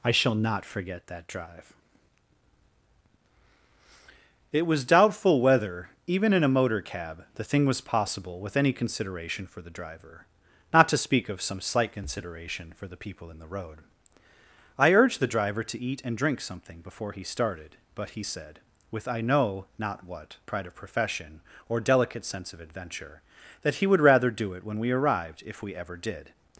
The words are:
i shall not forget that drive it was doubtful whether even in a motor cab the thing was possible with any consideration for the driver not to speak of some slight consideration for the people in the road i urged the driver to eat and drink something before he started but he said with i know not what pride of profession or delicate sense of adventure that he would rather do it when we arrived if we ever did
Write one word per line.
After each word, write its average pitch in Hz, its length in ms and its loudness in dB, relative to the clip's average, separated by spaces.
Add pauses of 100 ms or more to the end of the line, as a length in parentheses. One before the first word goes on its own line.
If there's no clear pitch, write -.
i 120 60 4
shall 117 220 2
not 110 320 0
forget 90 420 -10
that 87 200 -14
drive 82 440 -14 (2750)
it 151 120 2
was 160 200 2
doubtful 175 580 6
whether 107 480 4 (180)
even 190 260 2
in 185 100 4
a 139 60 4
motor 127 320 2
cab 82 420 -10 (120)
the 113 80 -6
thing 143 240 2
was 131 160 0
possible 98 580 -2
with 101 160 -8
any 139 160 4
consideration 95 760 -6
for 90 160 -16
the 85 80 -16
driver 82 560 -14 (460)
not 160 160 8
to 147 100 0
speak - 300 0
of 98 140 -8
some 95 180 -8
slight 117 320 0
consideration 85 800 -10
for 98 140 -14
the 87 100 -14
people 90 320 -14
in 80 100 -18
the 80 80 -18
road 82 320 -10 (1000)
i 151 160 6
urged 233 260 6
the - 80 2
driver 104 360 0
to 117 180 -10
eat 131 240 -6
and 117 120 -4
drink 127 260 -2
something 87 400 -14
before 101 300 -10
he 95 120 -12
started 90 540 -4 (180)
but 104 160 -8
he 104 120 -10
said 78 380 -12 (320)
with 110 160 -6
i 117 140 -4
know 113 440 0 (120)
not 101 260 -6
what 85 320 -14 (100)
pride 98 200 -6
of 90 100 -18
profession 82 640 -6 (300)
or 117 100 0
delicate 123 460 2
sense 92 260 -10
of 85 80 -18
adventure 78 640 -14 (400)
that 143 140 0
he 196 100 0
would 190 160 4
rather 131 280 8
do 104 220 -4
it 92 140 -14
when 107 120 -6
we 120 140 -2
arrived 117 540 -2
if - 160 -12
we 98 120 -8
ever 87 220 -10
did 80 360 -10 (280)